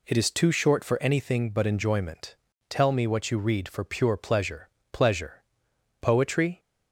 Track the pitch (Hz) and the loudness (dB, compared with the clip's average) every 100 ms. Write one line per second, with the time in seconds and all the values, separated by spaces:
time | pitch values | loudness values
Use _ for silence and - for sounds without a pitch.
0 | - 117 - - 170 151 151 147 - 120 | 0 0 0 2 0 2 2 2 0 -2
1 | 147 143 - 123 117 107 107 104 107 107 | 0 -2 0 -2 0 0 0 0 0 -2
2 | 87 80 - _ _ _ _ - 139 131 | -4 -10 -18 _ _ _ _ 0 2 2
3 | 117 110 - 113 104 104 87 - 95 - | 0 -2 -2 -2 0 -2 -2 -8 -8 0
4 | 123 101 - 110 85 78 - _ _ - | 0 0 0 0 0 -8 -18 _ _ 0
5 | 123 95 78 - _ _ _ _ _ _ | 2 2 -6 -16 _ _ _ _ _ _
6 | - 117 135 - 165 175 _ _ _ | 0 2 2 0 -2 -4 _ _ _